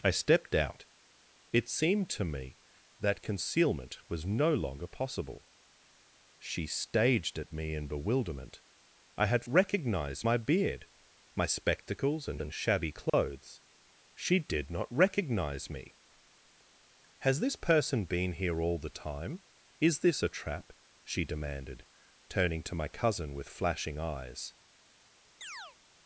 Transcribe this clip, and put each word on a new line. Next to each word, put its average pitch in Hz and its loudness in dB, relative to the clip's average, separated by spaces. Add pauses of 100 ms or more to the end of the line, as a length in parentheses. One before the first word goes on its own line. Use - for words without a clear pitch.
I 98 6
stepped - 4
out. - 0 (640)
It 117 2
seemed 190 0
to - -2
me 67 -6 (420)
that 101 2
concealment 101 0 (100)
was 82 -2
no 127 2
longer 76 -2
possible. 80 -6 (920)
She - -4
staged 110 2
at 78 -6
me 78 -2
in 76 -2
bewilderment. 73 -2 (560)
I - 4
had 117 2
recognize 120 2
my 117 4
beard, 123 0 (480)
my 87 2
spectacles 139 -2
and 73 -4
and 78 -4
shabby 82 0
clothes. 78 -2 (540)
She - 2
did 76 -2
not 92 -4
recognize 120 2
me! - -10 (1200)
"Has 135 2
this 262 0
person 139 4
been 90 0
here 82 0
all 85 2
the 76 -8
time? 80 -6 (380)
Is 156 4
this - 2
a 90 2
trap?" - -6 (300)
she - -2
demanded, 69 -6 (440)
turning 85 0
to - -6
my 78 -2
cousin 85 -2
with 71 -8
flashing 80 -2
eyes. 67 -6 (1500)